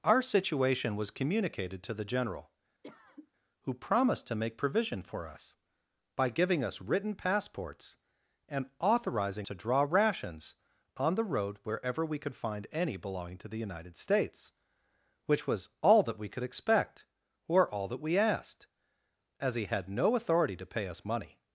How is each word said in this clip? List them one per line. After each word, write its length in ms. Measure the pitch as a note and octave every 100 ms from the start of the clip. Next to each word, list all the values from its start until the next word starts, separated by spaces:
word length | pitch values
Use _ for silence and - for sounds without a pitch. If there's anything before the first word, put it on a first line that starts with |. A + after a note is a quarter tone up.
Our 200 | E3 B3
situation 720 | - G3 - C#3+ C3 C3 A#2
was 160 | G#2 G#2
communicated 720 | - C#3 G#3+ G3 - F#2 F#2
to 100 | -
the 120 | G#2
General, 440 | G#2 B2+ A#2 D#2+ C#2+ _ _ _ - - - - - _ _ _
who 120 | - A#2+
promised 500 | - G#3+ B3+ D3 -
to 80 | A2
make 220 | A2+ -
provision 460 | C#3 F3+ A3+ G2+
for 240 | - G2 D#2+
us, 280 | D2+ - _ _ _ _ _ _ -
by 140 | C3
giving 340 | A#2 F3+ E3+
us 180 | G#2+ -
written 320 | F#2+ F3+ G#3
passports, 840 | G3+ F#3 G3+ - - E2 - - - _ _ _ _ _
and 200 | C#3+ C3 _
authorizing 680 | F3+ A#3 F#3 A#2 G2 G2
to 100 | G2
draw 320 | F#2+ A2+ C3 C#3+
rations 680 | F3+ G#3+ - F#2 D#2+ - - _ _ _ -
on 160 | C#3+
the 100 | F#3+
road 340 | A3 B2+ G2+ G2+
wherever 420 | A2 A2 B2 B2+
we 140 | D#3+ D3+
could 180 | C#3+ B2+
find 300 | A2+ G#2 G2+
any 280 | D#3 E3+ F#2+
belonging 400 | G2+ F#2+ F2 F2+
to 100 | G2+
the 100 | A2
United 380 | G#2+ E2+ F2 -
States 560 | - G3+ A#2 - - _ _ _ _ _ _ _ -
which 220 | D3 -
was 220 | G#2+ - _
all 220 | E3 A3
that 160 | C3+ G#2+
we 80 | G#2
could 160 | -
expect, 600 | B2 - - A3 - - _ _ _ _ -
or 200 | F3+ -
all 200 | G#2 G2
that 120 | B2+
we 160 | D#3 F3+
asked, 520 | A3 D#3 - - - _ _ _ _ _ _ _
as 160 | C3+ A#2
he 80 |
had 240 | G2 G#2+ F#2+
no 260 | G2+ F3
authority 400 | A#3+ - E3 D3
to 100 | F#2
pay 220 | F#2+ A2+ F#2+
us 180 | E2+
money. 360 | G#2 A#2 D#2+ _ _